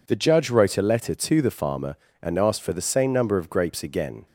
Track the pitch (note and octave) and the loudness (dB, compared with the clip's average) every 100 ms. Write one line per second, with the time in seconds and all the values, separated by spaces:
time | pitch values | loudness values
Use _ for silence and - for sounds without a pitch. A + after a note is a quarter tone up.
0 | - G#2+ D#3 D#3+ C3+ A#2+ G2 - G2+ A2+ | -2 0 4 4 4 4 4 2 0 0
1 | - D#2+ - D#3+ B2 - D2 C#2 C#2 D2 | -2 -6 0 2 2 -2 -4 -4 -8 -10
2 | _ _ E2+ E2+ G#2+ G#2 - - - C3+ | _ _ -4 0 0 0 -6 -6 -2 0
3 | C3 B2+ A#2 G2 D#2+ F#2+ F2 - D#2+ F2 | 0 0 0 -2 0 -2 -2 -4 -6 -6
4 | C#2+ G#1+ - | -6 -8 -18